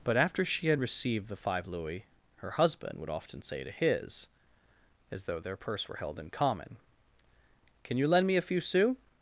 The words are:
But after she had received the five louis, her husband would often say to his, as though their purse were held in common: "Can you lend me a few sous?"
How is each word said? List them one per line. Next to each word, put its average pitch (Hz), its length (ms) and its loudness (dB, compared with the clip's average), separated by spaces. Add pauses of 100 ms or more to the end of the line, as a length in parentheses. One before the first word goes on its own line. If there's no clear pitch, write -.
But 117 140 4
after 175 260 2
she - 240 0
had 151 140 4
received 113 500 -2
the 101 60 -4
five 90 320 -2
louis, 87 380 -4 (340)
her 98 140 -8
husband - 480 0
would 80 100 -8
often - 320 -6
say 67 220 -6
to 65 80 -8
his, - 560 0 (800)
as 98 140 -8
though 85 160 -4
their 95 160 -6
purse - 320 -6
were - 80 -10
held 78 240 -6
in 78 100 -12
common: 113 480 -2 (1040)
"Can 120 140 -2
you 135 100 4
lend 180 180 6
me 190 100 4
a 175 60 4
few 180 180 0
sous?" 214 360 4 (260)